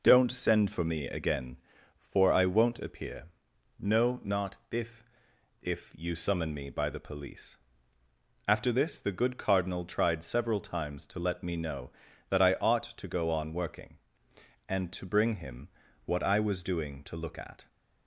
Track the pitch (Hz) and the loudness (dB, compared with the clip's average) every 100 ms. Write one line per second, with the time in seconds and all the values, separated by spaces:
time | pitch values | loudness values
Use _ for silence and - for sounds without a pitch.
0 | - 123 123 - - 107 101 - 82 80 | 8 8 6 0 4 4 4 2 0 0
1 | 69 78 85 71 64 62 _ _ _ _ | -4 -2 0 -2 -4 -12 _ _ _ _
2 | _ 98 95 80 92 95 117 117 - - | _ 4 6 6 4 4 2 0 -10 -8
3 | 69 65 80 _ _ _ _ - 98 110 | -8 -8 -14 _ _ _ _ -6 0 2
4 | 120 127 - 101 98 - _ 117 113 - | 2 0 -2 -2 -2 -8 _ -4 -4 -12
5 | _ _ _ _ _ _ 90 87 - - | _ _ _ _ _ _ -4 -4 -6 -6
6 | 82 82 - 92 80 76 69 67 73 73 | -4 0 0 0 0 -4 -6 -2 -2 -4
7 | - 73 71 - - - _ _ _ _ | -8 -10 -10 -12 -16 -18 _ _ _ _
8 | _ _ _ _ - 107 127 117 165 - | _ _ _ _ 0 0 2 2 0 -2
9 | 104 92 127 127 - 95 90 90 87 - | -4 0 -2 0 2 2 2 -4 -4 0
10 | 87 82 - 120 113 107 - 85 73 71 | 0 0 -2 -2 0 -2 -2 -6 -4 -8
11 | - 87 87 87 87 85 80 69 64 _ | -10 -2 -2 -2 -4 -4 -4 -6 -10 _
12 | - - _ 95 92 92 107 117 - - | -20 -20 _ 4 4 4 2 0 -2 -12
13 | 90 87 82 80 78 82 85 - - - | -4 -2 0 0 -2 -4 -4 -6 -18 -20
14 | _ _ _ - - _ - 95 90 - | _ _ _ -20 -20 _ -4 -2 -2 -6
15 | 90 104 113 101 69 62 71 _ _ _ | 0 2 2 -2 -8 -10 -14 _ _ _
16 | - 87 76 104 107 92 90 85 73 71 | -4 -2 2 2 2 -2 -2 -2 -4 -8
17 | - 85 80 - 50 - - _ _ _ | -10 -6 -6 -8 -14 -16 -20 _ _ _